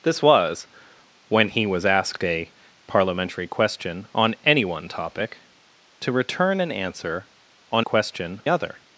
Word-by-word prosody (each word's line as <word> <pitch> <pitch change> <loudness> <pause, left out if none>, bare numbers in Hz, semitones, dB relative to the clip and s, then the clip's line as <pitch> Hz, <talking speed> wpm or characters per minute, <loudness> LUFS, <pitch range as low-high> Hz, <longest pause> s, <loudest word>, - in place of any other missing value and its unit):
This 165 0 +1
was, 150 +1 +5 0.6
when 110 -1 +4
he 115 +1 +1
was 95 -4 -2
asked 95 -1 +2
a 85 -1 -2 0.4
Parliamentary 90 -1 0
question 95 +5 -2
on 110 0 +3
any 150 -3 +6
one 85 -3 -7
topic, - - -7 0.6
to 130 - -2
return 180 +10 +1
an 175 -4 -1
answer 95 -6 -6 0.4
on - - +3
question - - -2
other. - - -1
105 Hz, 135 wpm, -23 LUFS, 90-145 Hz, 0.6 s, any